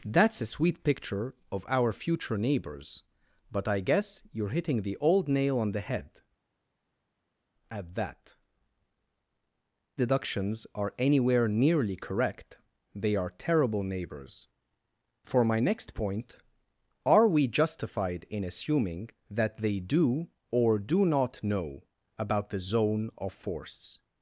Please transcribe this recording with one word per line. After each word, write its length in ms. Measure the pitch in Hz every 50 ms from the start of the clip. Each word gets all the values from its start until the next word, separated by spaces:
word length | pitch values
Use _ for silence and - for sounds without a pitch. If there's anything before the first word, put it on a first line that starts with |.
| -
"That's 380 | 107 110 160 208 226 - -
a 40 | 113
sweet 380 | 101 - - 151 175 165 - _
picture 520 | 147 139 - - - 101 98 110 131 - _ _ _
of 140 | 98 98 -
our 240 | - 131 131 120 117
future 460 | 107 - - 170 170 160 - - 117
neighbors 640 | 101 104 127 147 120 - 76 73 71 73 - - - _ _ _ _ _ _ _ _ _ - -
but 140 | 101 98
I 140 | 110 104 101
guess 420 | 95 117 143 196 208 - - - - -
you're 240 | - 110 107 98 117
hitting 260 | 165 170 - 135 113
the 140 | 95 98 98
old 300 | - 143 156 185 196 170
nail 320 | 143 139 139 139 139 135 123
on 140 | 110 104 98
the 80 | 104
head, 400 | 101 - 123 98 76 - _ - _ _ _ _ _ _ _ _ _ _ _ _ _ _ _ _ _ _ _ _ _ _ _ _ _ _ _ _ _ _
at 240 | 113 104 92 85 90
that." 420 | 113 101 73 - _ _ - - _ _ _ _ _ _ _ _ _ _ _ _ _ _ _ _ _ _ _ _ _ _ _ _ _ _ _ _ _ _ _ _
"Deductions 720 | - 127 117 135 135 - - - 107 95 101 110 113 - - _
are 180 | 104 101 98 - -
anywhere 500 | 127 139 147 139 123 123 123 123 117 110
nearly 480 | 104 110 127 156 170 156 120 101 95
correct, 640 | - - - 95 104 127 104 101 - - _ - _ _ _ _ _ _ _ _
they 200 | 104 95 107 104
are 160 | 98 90 87
terrible 520 | - - - - 170 160 143 117 107 101
neighbors. 680 | 98 95 95 92 90 85 78 71 69 67 - - - _ _ _ _ _ _ _ _ _ _ _ _ _ _ _ _
For 200 | - - 127 117
my 160 | 113 110 113
next 340 | 120 165 226 - - - -
point, 420 | - 110 98 98 104 123 _ - - _ _ _ _ _ _ _ _ _ _ _ _ _
are 200 | 131 156 208 233
we 200 | 220 170 151 143
justified 800 | 117 - - 151 160 - - - 104 - 110 98 92 90 85 - _
in 160 | - 104 95
assuming 640 | 87 - - - - 151 147 113 87 82 87 110 113 _ _ _ _
that 260 | 104 113 110 110 -
they 220 | - 107 107 101 98
do 500 | 90 90 139 170 170 123 123 156 170 - _ _ _ _
or 280 | - 123 120 113 110 104
do 280 | 101 110 156 196 202
not 360 | 175 151 139 131 120 - -
know 380 | - 104 104 98 85 73 69 67 _ _ _ _ _ _ _ -
about 320 | 110 104 110 104 101 _
the 100 | - 98
zone 480 | 92 98 113 117 110 107 107 107 110 113 _
of 160 | - 95 98
force?" 680 | - - - 104 87 73 - - - - - - - - _ _ _ _